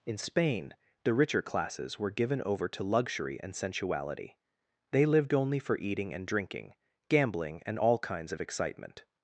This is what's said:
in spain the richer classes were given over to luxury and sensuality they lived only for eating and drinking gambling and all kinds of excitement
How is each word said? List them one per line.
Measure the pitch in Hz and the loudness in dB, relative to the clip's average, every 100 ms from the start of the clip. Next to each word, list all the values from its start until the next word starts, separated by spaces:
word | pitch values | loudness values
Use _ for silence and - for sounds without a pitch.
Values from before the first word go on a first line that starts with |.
in | - 107 | -6 -6
spain | - - 165 107 71 - _ _ | 0 2 2 0 -6 -14 _ _
the | - | 2
richer | 117 147 98 | 4 4 2
classes | - 95 82 - 65 - | 0 -2 -2 -6 -8 -4
were | 101 | -4
given | 104 120 135 | 0 0 0
over | - 98 87 | 0 0 -2
to | - | -4
luxury | 98 110 123 - 71 69 | 2 2 2 -4 -6 -6
and | 95 | -10
sensuality | 92 98 - 92 76 71 71 50 _ _ _ _ _ _ | -4 -4 -2 -2 -2 -4 -8 -10 _ _ _ _ _ _
they | 135 | 4
lived | 151 156 143 | 6 4 4
only | 143 135 143 | 2 2 0
for | - 107 | 0 -2
eating | 101 101 98 | 0 -2 -4
and | 78 | -6
drinking | 95 104 92 58 52 - _ _ _ | -2 -2 -2 -8 -10 -20 _ _ _
gambling | 151 131 85 78 80 - | 4 4 0 -4 -6 -6
and | 110 | 2
all | 113 120 | 4 4
kinds | - 90 80 | 0 -6 -6
of | 80 | -6
excitement | 85 - 78 - 50 - _ _ | -6 -4 -4 -4 -14 -16 _ _